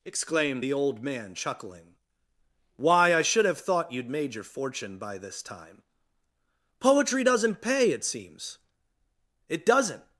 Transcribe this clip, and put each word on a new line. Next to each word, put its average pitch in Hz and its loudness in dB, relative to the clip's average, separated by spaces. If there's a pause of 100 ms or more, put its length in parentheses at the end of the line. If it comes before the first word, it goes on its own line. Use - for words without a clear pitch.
exclaimed 147 -2
the 135 -2
old 139 0
man, 117 -8
chuckling. 87 -10 (800)
"Why, 175 6
I 160 4
should 214 2
have 170 0
thought 170 0
you'd 123 -6
made 143 -4
your 107 -10
fortune 123 -8
by 101 -10
this 95 -14
time. 87 -16 (960)
Poetry 262 4
doesn't 226 2
pay, 247 2
it 117 -4
seems?" - -10 (920)
"It 160 -6
doesn't 233 2 (140)